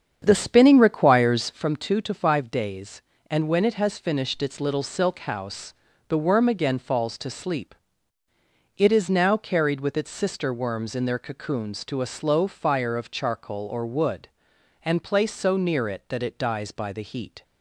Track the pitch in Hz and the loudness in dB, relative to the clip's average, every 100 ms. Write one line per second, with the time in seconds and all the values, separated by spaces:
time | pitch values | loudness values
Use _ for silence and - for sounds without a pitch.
0 | _ _ - 202 - 233 269 277 220 - | _ _ 2 2 6 8 10 10 8 6
1 | 147 123 120 120 - - 156 151 - 202 | 6 6 6 2 -2 -4 -4 -4 -2 -2
2 | - 196 170 151 120 131 104 95 101 - | -2 -2 0 0 -2 -6 -6 -8 -14 -20
3 | _ _ _ 156 156 170 220 220 208 - | _ _ _ -4 0 0 0 0 -4 -2
4 | - 143 131 - 139 - 143 139 139 - | -4 -2 -4 -4 -6 -4 -4 -2 -4 -2
5 | 180 - - 104 98 - - _ _ _ | -2 -2 -8 -8 -8 -14 -18 _ _ _
6 | _ 160 160 208 240 202 147 127 - 127 | _ -2 2 2 2 0 -2 -2 -2 -2
7 | 117 - 131 - 185 156 - - _ _ | -2 -6 -12 -10 -6 -6 -8 -20 _ _
8 | _ _ _ _ _ _ _ - 196 220 | _ _ _ _ _ _ _ 2 4 4
9 | 180 185 185 214 - 175 147 139 143 156 | 2 2 4 2 0 0 2 0 -2 -4
10 | 143 - 202 - 139 120 123 113 113 127 | -6 -4 -6 -2 -6 -2 -4 -4 -4 -4
11 | 123 123 - 135 - 131 107 104 - 135 | -2 -4 -6 -12 -6 -4 -4 -10 -8 -6
12 | 123 - 151 151 190 - 160 139 120 117 | -6 -4 0 0 0 -2 -2 0 -2 -4
13 | 117 - 127 113 - 104 104 120 117 131 | -6 -6 -4 -4 -8 -8 -6 -6 -4 -2
14 | 151 92 - _ _ _ _ _ 160 170 | -2 -2 -12 _ _ _ _ _ -2 -2
15 | - 202 214 - 190 190 180 151 110 95 | 0 0 0 -2 -2 0 0 0 -2 -6
16 | _ 127 120 _ 123 110 107 - 104 98 | _ -6 -6 _ -4 -4 -6 -8 -8 -8
17 | 107 131 101 - _ _ | -8 -10 -10 -16 _ _